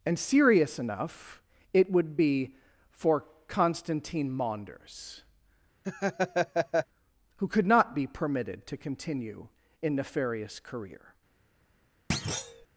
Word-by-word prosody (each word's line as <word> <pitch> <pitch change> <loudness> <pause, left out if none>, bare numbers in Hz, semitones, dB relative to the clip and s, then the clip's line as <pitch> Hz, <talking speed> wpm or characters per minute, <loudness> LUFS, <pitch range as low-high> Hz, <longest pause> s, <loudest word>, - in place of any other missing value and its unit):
And 170 - +1
serious 240 - +6
enough 115 -5 -7 0.3
it 190 +1 +6
would 165 -4 +2
be 140 -5 +2 0.4
for 155 -3 +1 0.2
Constantine 165 -5 -1
Maunders, 110 -6 -7 2.2
who 195 - -2
could 215 0 +2
not 230 +1 +6
be 140 -2 -1
permitted 135 -3 -4
to 140 - -8
continue 130 - -7 0.3
in 155 -3 0
nefarious 120 -6 -4
career. - - -13
150 Hz, 90 wpm, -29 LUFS, 130-170 Hz, 2.2 s, serious